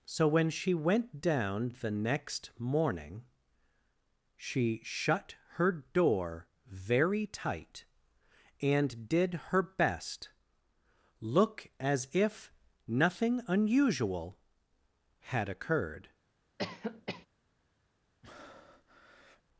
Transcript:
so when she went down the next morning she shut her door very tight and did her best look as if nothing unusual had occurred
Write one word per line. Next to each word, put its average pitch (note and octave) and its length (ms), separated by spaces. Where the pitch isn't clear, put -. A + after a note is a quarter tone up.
so - 220
when D#3+ 220
she F3+ 240
went E3+ 480
down A#2 600
the A2 100
next A2 640
morning A#2 680
she A2+ 480
shut - 520
her E3+ 380
door F#2 540
very C3 600
tight - 600
and C#3 460
did F3 260
her F#3 120
best - 680
look D#3+ 480
as C3+ 340
if G#3 380
nothing F3+ 600
unusual F3 920
had G#2 300
occurred F#2+ 600